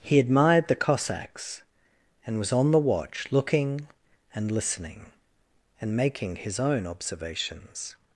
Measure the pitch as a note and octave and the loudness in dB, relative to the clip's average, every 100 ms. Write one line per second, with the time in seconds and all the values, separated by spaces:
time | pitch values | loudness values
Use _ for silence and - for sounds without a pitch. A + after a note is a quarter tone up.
0 | - C#3+ B2 C3+ D#3+ E3+ D#3+ - - C3+ | 4 4 6 6 6 6 4 0 2 0
1 | - F2+ - - - - _ _ _ _ | -2 -8 -10 -14 -14 -16 _ _ _ _
2 | _ _ - A2 G2+ B2 C#3+ D#3 C#3+ F2+ | _ _ -6 -4 0 2 4 4 4 0
3 | C#2+ - - C3+ C3+ D3+ C#3 C#3+ D3 _ | -2 -12 -2 0 2 0 0 -6 -10 _
4 | _ _ _ A2 G#2+ A2 - - E2 - | _ _ _ -6 -2 -2 -2 -6 -10 -14
5 | - _ _ _ _ _ _ _ A2 A2 | -20 _ _ _ _ _ _ _ -4 0
6 | C#3 - G2 E2+ - G2 C3+ C#3 F2+ F2 | -2 -2 -8 -8 -8 -4 -2 -2 -4 -8
7 | - E2+ E2 D#2 - E2 F2+ - - - | -10 -10 -10 -8 -8 -10 -16 -16 -16 -18
8 | _ | _